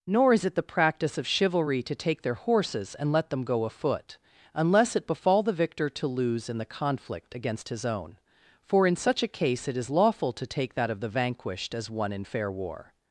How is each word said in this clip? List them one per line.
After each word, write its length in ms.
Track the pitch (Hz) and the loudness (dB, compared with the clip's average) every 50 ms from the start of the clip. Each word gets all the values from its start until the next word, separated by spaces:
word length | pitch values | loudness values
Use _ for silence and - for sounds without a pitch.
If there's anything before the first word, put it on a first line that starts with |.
| _ | _
Nor 260 | - 196 233 269 262 233 | 0 2 4 6 6 6
is 120 | 220 - | 6 4
it 100 | 190 - | 0 -2
the 80 | - 165 | -2 -4
practice 560 | - - 185 160 156 - _ 165 147 - 147 | -2 2 2 2 2 2 _ -4 -2 -2 -4
of 80 | 131 | -4
chivalry 560 | - - - 196 190 175 175 160 147 135 127 120 | -2 0 2 2 2 2 2 0 2 0 -2 -2
to 100 | - 147 | -4 -8
take 300 | - - 170 160 _ - | -4 -2 -2 -2 _ -2
their 100 | 127 120 | -4 -4
horses 640 | - - 233 233 214 185 - - 113 98 - - | -2 0 2 2 2 2 0 -4 -6 -6 -8 -8
and 160 | - 147 147 | -4 -2 2
let 180 | 151 160 160 _ | 2 0 0 _
them 140 | 147 131 123 | -4 -4 -2
go 220 | 113 123 113 110 | 0 0 0 0
afoot; 520 | 110 - - - 147 113 82 _ - - _ _ _ _ _ - _ _ | -2 -4 -2 -2 -2 -2 -2 _ -14 -20 _ _ _ _ _ -20 _ _
unless 400 | 156 160 170 190 208 240 233 - | 0 2 4 6 6 4 4 0
it 100 | 220 - | -4 -2
befall 380 | - 160 - - 185 190 208 208 | -2 -6 0 2 4 4 4 2
the 100 | 226 190 | 0 0
victor 360 | 156 170 156 - - 151 143 | 0 -2 -2 0 -4 -4 -4
to 160 | _ - - | _ -4 -4
lose 420 | 139 127 127 127 120 117 117 110 - | -4 -2 0 0 0 0 -2 -4 -6
in 80 | 117 | -6
the 80 | 113 110 | -6 -6
conflict 720 | _ - - 147 143 139 123 - - 107 85 _ _ - | _ -6 -4 -2 -2 -2 -2 -4 -8 -8 -8 _ _ -12
against 320 | 123 117 123 110 107 - | -8 -6 -6 -6 -6 -8
his 160 | - 123 110 123 | -10 -8 -6 -4
own; 340 | 120 110 101 82 - 110 _ _ _ _ _ _ _ _ _ | -4 -4 -4 -6 -10 -16 _ _ _ _ _ _ _ _ _
for 260 | _ - 202 196 190 | _ 2 4 4 6
in 80 | 180 175 | 4 2
such 260 | - - 247 254 - 247 | 2 2 0 0 0 -2
a 40 | |
case 400 | - - - - 131 123 120 - | -4 -2 -2 0 0 0 0 -2
it 80 | 147 123 | -4 -4
is 140 | 123 117 120 | -4 -4 0
lawful 420 | 139 165 202 226 208 - - 131 | 2 4 4 4 4 2 -4 -4
to 160 | 117 - 131 | -4 -4 -8
take 260 | - - 151 135 120 _ | -6 -2 -4 -4 -2 _
that 140 | 131 120 113 | -2 -2 -2
of 120 | 110 98 | -2 -4
the 80 | 120 110 | -4 -4
vanquished 680 | 98 131 123 123 120 - - 104 92 90 - - 120 | -2 0 -2 -2 -4 -4 -6 -8 -6 -6 -8 -8 -6
as 140 | 117 110 107 | -8 -8 -6
won 240 | 110 110 107 101 101 | -4 -4 -4 -2 -4
in 100 | 98 | -6
fair 300 | 98 - - 117 107 101 | -8 -6 -4 -4 -4 -4
war. 420 | 95 95 95 87 78 - - - _ _ _ _ | -4 -4 -6 -6 -8 -10 -14 -20 _ _ _ _